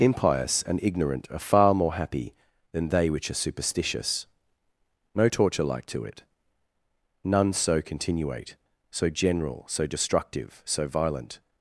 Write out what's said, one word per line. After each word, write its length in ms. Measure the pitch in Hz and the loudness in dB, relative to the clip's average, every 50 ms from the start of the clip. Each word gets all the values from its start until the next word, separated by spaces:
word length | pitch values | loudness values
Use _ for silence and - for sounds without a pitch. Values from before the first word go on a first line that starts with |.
Impious 600 | 135 131 123 - - 85 69 65 65 - - - - | 4 4 2 4 2 2 2 2 0 -2 -2 -2 -2
and 160 | - 87 90 | -2 -2 0
ignorant 460 | - 104 87 90 80 71 67 64 - - | 0 0 0 2 0 0 0 -4 -6 -8
are 160 | - 78 | -10 -10
far 320 | - - - 101 101 101 98 | 0 4 6 6 8 6 6
more 200 | 95 87 80 80 | 4 0 0 0
happy 380 | 87 80 - - 67 60 - _ _ _ _ _ _ _ _ | -4 -6 -4 -4 -6 -6 -8 _ _ _ _ _ _ _ _
than 160 | - 82 82 | -4 -4 -2
they 220 | 78 90 90 85 82 | 2 2 2 2 2
which 200 | 78 73 - - | 0 -2 -4 -6
are 160 | - - - | -6 -4 -4
superstitious, 800 | 78 76 - 69 - - 87 82 - - 55 - - - - - _ _ _ _ _ _ _ _ _ _ _ _ _ _ _ _ _ | -6 -6 -4 -6 -4 -4 -4 -4 -4 -6 -4 -4 -4 -6 -6 -8 _ _ _ _ _ _ _ _ _ _ _ _ _ _ _ _ _
no 140 | _ 98 110 | _ 2 2
torture 380 | 117 - - 104 92 - - 80 | 4 4 4 2 2 2 0 -2
like 240 | 71 64 62 - | -2 -2 -6 -6
to 180 | - - 64 55 | -8 -8 -8 -8
it, 180 | 50 - - _ _ _ _ _ _ _ _ _ _ _ _ _ _ _ _ _ _ _ _ - | -8 -12 -16 _ _ _ _ _ _ _ _ _ _ _ _ _ _ _ _ _ _ _ _ -2
none 260 | 92 98 98 98 98 | 2 4 4 4 4
so 300 | 92 - - - 82 80 | 2 0 0 2 2 2
continuate, 760 | 78 - 78 73 - - 85 82 78 71 62 58 - - - _ _ _ _ _ _ _ | 0 -2 -8 -4 -2 -2 -2 -2 -2 -4 -4 -8 -10 -16 -20 _ _ _ _ _ _ _
so 180 | - - 87 85 | -6 -2 -2 -2
general, 560 | 78 - 95 92 87 85 80 71 62 - - | 0 2 2 2 2 2 -2 -4 -6 -8 -10
so 200 | - - - 78 | -8 -4 -2 -2
destructive, 720 | 71 - 78 - - - 85 - _ - 71 57 - - - _ | -2 -2 -6 -2 2 2 0 0 _ -8 -10 -10 -10 -16 -18 _
so 200 | - - - 76 | -6 -4 -4 -4
violent. 520 | 69 73 80 80 80 73 65 58 53 - - _ _ _ _ | -2 0 0 0 0 -2 -4 -8 -12 -16 -20 _ _ _ _